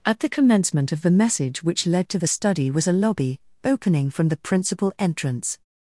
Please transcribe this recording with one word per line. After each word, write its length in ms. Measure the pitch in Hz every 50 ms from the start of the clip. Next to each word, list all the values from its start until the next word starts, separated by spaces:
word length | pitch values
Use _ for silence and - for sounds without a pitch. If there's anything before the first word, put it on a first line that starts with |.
| _
At 180 | 220 220 _
the 80 | - 294
commencement 640 | - 302 277 247 226 202 180 - - 147 139 135
of 120 | 165 151 -
the 80 | 175
message 500 | 175 190 220 233 - - 143 127 131 -
which 240 | 165 170 160 - -
led 240 | 175 170 185 180 _
to 80 | -
the 120 | 185 165
study 440 | 151 - - - 208 190 160 135 135
was 180 | 135 160 156
a 60 | 185
lobby, 460 | 175 185 202 220 208 - 139 131 131 - _ - - _ -
opening 460 | 247 269 - - 202 165 143 139 139
from 180 | - - 165 160
the 80 | 156
principal 560 | - - - 196 185 185 - 180 - 196 196 - -
entrance. 580 | 208 175 160 - - 135 123 117 - - - _ _ _ _ _